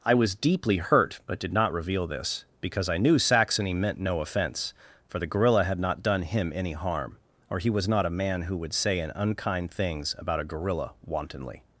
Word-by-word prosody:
I 120 Hz, -, +6 dB
was 115 Hz, -5 st, +4 dB
deeply 120 Hz, -, +2 dB
hurt 85 Hz, 0 st, +4 dB
but -, -, -5 dB
did -, -, -5 dB
not -, -, +4 dB
reveal 85 Hz, +2 st, -2 dB
this, -, -, -4 dB
because 95 Hz, -2 st, -3 dB
I 85 Hz, -, +1 dB
knew 145 Hz, -, +6 dB
Saxony 110 Hz, -6 st, +4 dB
meant 95 Hz, +2 st, -1 dB
no 95 Hz, -3 st, -1 dB
offense 75 Hz, -, -2 dB, 0.3 s
for -, -, -6 dB
the -, -, -3 dB
gorilla 110 Hz, 0 st, +5 dB
had 95 Hz, 0 st, -2 dB
not 90 Hz, 0 st, -1 dB
done 100 Hz, -4 st, +1 dB
him 90 Hz, -1 st, -2 dB
any 90 Hz, -2 st, -3 dB
harm, 80 Hz, +1 st, -5 dB, 0.3 s
or -, -, -3 dB
he 120 Hz, -, 0 dB
was 105 Hz, -4 st, 0 dB
not 105 Hz, -3 st, +3 dB
a -, -, 0 dB
man 90 Hz, 0 st, -2 dB
who 95 Hz, +2 st, -4 dB
would 80 Hz, -3 st, -8 dB
say 95 Hz, -3 st, +2 dB
an 80 Hz, -2 st, -5 dB
unkind 100 Hz, -4 st, -2 dB
things 85 Hz, -6 st, -3 dB
about 80 Hz, -2 st, -3 dB
a 75 Hz, -, -3 dB
gorilla 80 Hz, +3 st, -4 dB
wantonly. 65 Hz, -1 st, -8 dB
95 Hz, 210 wpm, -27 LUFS, 85-105 Hz, 0.3 s, I